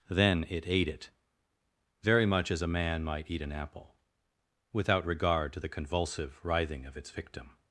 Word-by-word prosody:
Then 95 Hz, -3 st, +5 dB
it 85 Hz, -3 st, -5 dB
ate 90 Hz, -1 st, +3 dB
it, 75 Hz, -, -8 dB, 0.9 s
very 115 Hz, +1 st, +6 dB
much 95 Hz, -3 st, +2 dB
as 85 Hz, -2 st, -1 dB
a 85 Hz, -, -1 dB
man 85 Hz, -1 st, -1 dB
might 75 Hz, 0 st, -5 dB
eat 85 Hz, -2 st, -4 dB
an 75 Hz, -1 st, -6 dB
apple, 75 Hz, 0 st, -10 dB, 0.8 s
without 95 Hz, -1 st, +2 dB
regard 85 Hz, -3 st, +1 dB
to -, -, -8 dB
the -, -, -6 dB
convulsive 85 Hz, +2 st, -4 dB
writhing 80 Hz, -5 st, -1 dB
of 65 Hz, -, -15 dB
its -, -, -12 dB
victim. -, -, -13 dB
85 Hz, 170 wpm, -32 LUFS, 75-90 Hz, 0.9 s, very